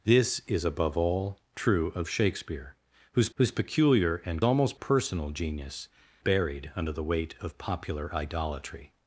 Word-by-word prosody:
This 120 +2 +5
is, 85 - 0
above 80 -1 0
all, 95 +4 0
true - - +2
of - - -4
Shakespeare, - - -1 0.4
whose 115 -3 +3
whose 130 -2 +3
peculiar 100 - +3
and 85 -3 -4
almost 130 +2 +4
personal 95 - +1
genius 75 -3 -6 0.3
buried 85 -8 0
under 80 -3 -2
the 80 +1 -5
weight 80 0 -1
of - - -8
popular 75 +2 -5
idolatry. 75 -1 -5
85 Hz, 140 wpm, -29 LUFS, 75-105 Hz, 0.4 s, This